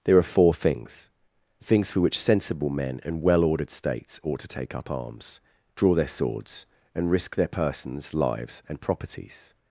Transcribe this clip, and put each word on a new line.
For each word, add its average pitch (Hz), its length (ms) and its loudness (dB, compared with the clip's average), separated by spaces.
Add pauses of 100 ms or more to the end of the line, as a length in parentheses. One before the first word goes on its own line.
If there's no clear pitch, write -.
There 95 120 8
are 87 160 4
four 87 200 8
things - 560 -4 (540)
things 104 280 2
for 95 100 0
which 87 180 2
sensible 82 520 2
men 67 320 -4
and 82 180 -6
well 87 220 6
ordered 78 260 0
States - 540 -6
ought 73 160 -4
to - 80 -12
take - 260 -10
up - 160 -10
arms, 60 520 -8 (340)
draw 92 180 4
their 80 140 2
swords, - 580 -4 (300)
and 85 160 0
risk - 240 0
their 90 120 0
persons, 71 680 -4
lives, 60 520 -2
and 76 140 -10
properties. - 720 -8 (160)